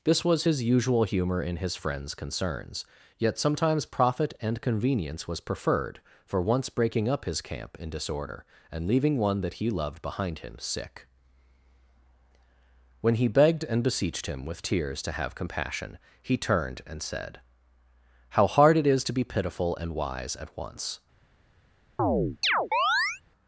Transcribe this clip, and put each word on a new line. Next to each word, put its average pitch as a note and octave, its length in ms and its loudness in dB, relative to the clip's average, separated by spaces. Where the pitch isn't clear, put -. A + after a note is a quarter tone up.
This E3 220 2
was E3+ 200 2
his D3+ 200 2
usual A#2+ 400 4
humor F2+ 380 2
in E2+ 160 -2
his F2+ 180 -4
friends' C#2+ 400 -6
concerns, C#2 720 -6
yet A2+ 200 0
sometimes D#3 480 0
profit - 540 0
and A2 220 -2
convenience G#2+ 680 0
was E2 140 -6
preferred; F2+ 580 -2
for F#2 160 0
once A#2+ 280 2
breaking A2+ 400 0
up C#3 160 -2
his D#2+ 160 -4
camp A#1 360 -10
in E2 120 -6
disorder, D2+ 560 -6
and E2 160 -4
leaving C3 300 4
one G2+ 240 2
that F2 140 -4
he A2 140 -2
loved D#2 320 -4
behind E2+ 380 -4
him A1 180 -12
sick, - 480 -10
when A#2 140 4
he A#2+ 120 2
begged D3 380 6
and A#2 180 0
beseeched G2+ 420 -2
him C2+ 200 -6
with E2 160 -8
tears D2 400 -2
to E2+ 100 -4
have D2 240 -4
compassion, - 600 -6
he B2+ 160 0
turned C#2+ 480 0
and D#2 180 -10
said. - 380 -8
How G2+ 180 6
hard D#3 300 8
it C#3+ 100 2
is C3+ 160 4
to B2 100 -4
be B2+ 120 0
pitiful F2 500 -2
and E2 180 -6
wise C2 440 -4
at - 180 -12
once - 460 -10